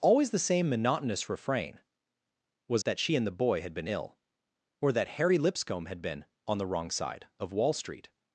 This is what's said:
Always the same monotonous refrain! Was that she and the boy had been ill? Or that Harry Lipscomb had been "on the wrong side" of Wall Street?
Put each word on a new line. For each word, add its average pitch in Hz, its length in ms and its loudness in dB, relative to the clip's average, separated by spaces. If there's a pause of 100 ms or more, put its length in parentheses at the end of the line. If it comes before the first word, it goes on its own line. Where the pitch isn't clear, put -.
Always 240 300 6
the 202 80 0
same 180 300 2
monotonous 120 600 0
refrain! 98 500 -4 (880)
Was 117 160 0
that 104 140 -2
she - 160 0
and 120 120 2
the 101 40 -2
boy 92 300 0
had 85 140 -10
been 82 120 -6
ill? 90 300 -6 (640)
Or 143 120 2
that 110 160 0
Harry 180 280 2
Lipscomb 139 500 0
had 90 140 -8
been 78 240 -6 (220)
"on 104 120 0
the 98 80 -2
wrong 82 240 -4
side" - 360 -6 (120)
of 95 140 -8
Wall 117 200 2
Street? - 360 -10 (260)